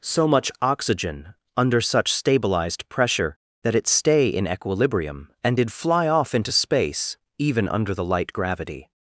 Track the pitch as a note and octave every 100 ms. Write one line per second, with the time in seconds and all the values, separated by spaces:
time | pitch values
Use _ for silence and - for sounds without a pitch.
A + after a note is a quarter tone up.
0 | - - D#3 C#3 - - B2+ C#3 - G2+
1 | F2+ D2 D#2 - _ - B2+ A#2+ A2 B2
2 | - - C#3+ C3+ A2 F2+ E2+ - - -
3 | A#2+ - E2 - _ _ A#2 A2+ - -
4 | - D3+ B2 - F#2 F#2 G2+ F#2+ C3 G#2+
5 | D2+ C#2+ C#2 _ B2 B2 A#2 - E3 E3+
6 | D#3+ D#3+ C3+ B2 G#2 - - C#3 D#2+ C#2+
7 | - - _ - D3 A2+ G2 G#2 G2+ G2
8 | F2 F2+ - - F#2 E2+ D#2+ C#2 - _